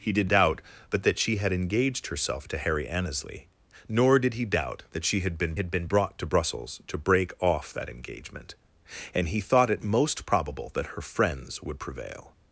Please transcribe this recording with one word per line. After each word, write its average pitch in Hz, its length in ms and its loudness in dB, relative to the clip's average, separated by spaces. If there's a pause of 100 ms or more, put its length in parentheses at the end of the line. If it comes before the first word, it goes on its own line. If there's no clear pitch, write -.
He 110 120 0
did 98 180 2
doubt 92 320 4 (300)
but 101 140 0
that 98 140 4
she 113 200 0
had 98 160 0
engaged 107 540 0
herself - 400 -4
to - 100 -4
Harry 76 280 -2
Annesley; 80 640 -6 (400)
nor 127 320 6
did 123 140 2
he 120 100 -4
doubt 78 460 -2
that 82 160 -4
she 98 160 0
had 87 160 -2
been 80 180 0
had 87 160 -2
been 85 160 -2
brought 98 340 0
to 85 80 -4
Brussels 73 640 0
to - 80 -6
break 92 440 4
off 85 320 2
that 65 160 -6
engagement; - 680 -14 (580)
and 87 140 0
he 104 100 0
thought 123 320 4
it 101 140 0
most 117 400 0
probable 73 500 -2
that - 240 -4
her - 20 -8
friends 69 640 -2
would 73 160 -8
prevail. 64 560 -10 (160)